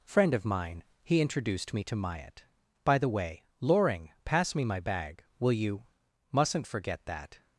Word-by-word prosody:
"Friend 195 -7 +5
of 115 -6 +1
mine," 85 -5 -3 0.2
he 170 -2 +4
introduced 120 -10 -2
me 105 - -1
to 115 - -5
Myatt. 90 -7 -7 0.4
"By 140 -1 +6
the 140 -1 +1
way, 90 -8 -4 0.2
Loring, 130 - +3 0.2
pass 170 +3 +2
me 140 -4 +1
my 100 -5 -2
bag, 90 -4 -5 0.2
will 125 0 +4
you? 110 0 -2 0.4
Mustn't - - +3
forget - - -5
that." - - -10
110 Hz, 165 wpm, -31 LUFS, 90-140 Hz, 0.4 s, By